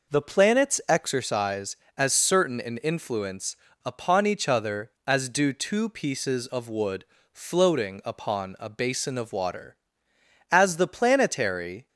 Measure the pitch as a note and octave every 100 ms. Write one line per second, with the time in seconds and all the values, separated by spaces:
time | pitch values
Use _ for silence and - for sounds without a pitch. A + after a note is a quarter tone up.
0 | _ D3 - - G3+ B3 C#4 - - D#3+
1 | - C3+ - G#2+ G2+ G2 G2+ - _ -
2 | C3+ - - F#3+ D3+ A#2+ A2+ A#2 D3+ E3
3 | - A2+ G2 F#2+ - - _ _ B2+ -
4 | - F#3 G#3 G3+ - B2 G#2+ G#2 A2 _
5 | - C3+ C3 A#2+ C#3+ B2+ - G#3 A3 -
6 | D3 C3 - B2+ A#2+ B2+ A#2 A2 G#2 F#2+
7 | - _ _ - - F3 F#3 D3+ G2+ G2
8 | - A2 - G2+ F#2+ F#2+ A2+ G#2+ B2 B2+
9 | - B2+ A2 G2+ F2+ F2+ - _ _ _
10 | _ _ _ _ _ F3 G3 E3 F#3 -
11 | A#3+ C#4 A3+ - G#2+ F2+ F2 F#2+ _